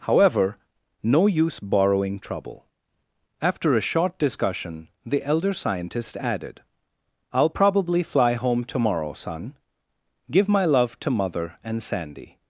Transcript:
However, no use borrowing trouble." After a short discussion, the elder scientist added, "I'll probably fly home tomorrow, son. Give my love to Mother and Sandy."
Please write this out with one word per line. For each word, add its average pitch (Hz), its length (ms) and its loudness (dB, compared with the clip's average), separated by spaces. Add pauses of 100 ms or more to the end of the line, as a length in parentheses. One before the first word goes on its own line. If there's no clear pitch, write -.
However, 113 560 2 (460)
no 143 240 4
use 165 320 0
borrowing 98 600 2
trouble." - 460 -10 (760)
After 156 360 0
a 107 120 0
short 175 340 -2
discussion, 90 720 -4 (160)
the 123 180 -2
elder 165 300 -2
scientist 98 640 -6
added, 95 440 -6 (720)
"I'll 143 200 2
probably 180 520 2
fly 123 320 2
home 120 300 0
tomorrow, 90 500 -2
son. 85 420 -8 (760)
Give 190 180 2
my 202 180 2
love 127 340 2
to 165 100 -2
Mother 90 540 -2
and 113 180 -4
Sandy." 73 560 -8 (120)